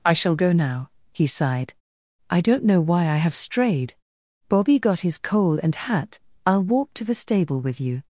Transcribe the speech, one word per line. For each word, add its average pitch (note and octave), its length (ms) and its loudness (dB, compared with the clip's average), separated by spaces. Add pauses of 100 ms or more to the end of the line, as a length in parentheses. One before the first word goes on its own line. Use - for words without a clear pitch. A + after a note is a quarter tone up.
"I E3+ 100 4
shall E3 220 2
go F3+ 160 0
now." C3 380 -2 (220)
He D3+ 160 0
sighed. B2+ 460 -2 (560)
"I F3 120 2
don't A3+ 220 2
know G3 180 4
why E3+ 260 0
I D3+ 100 0
have D#3+ 180 0
strayed." F3 580 -2 (560)
Bobby G#3 300 4
got G3 220 0
his E3+ 160 -2
coal F3+ 440 0
and D#3+ 140 0
hat. - 440 -6 (260)
"I'll F#3+ 180 2
walk B3 320 -2
to - 80 -6
the A3+ 100 -4
stable E3+ 480 0
with B2+ 180 -6
you." B2+ 240 -4 (160)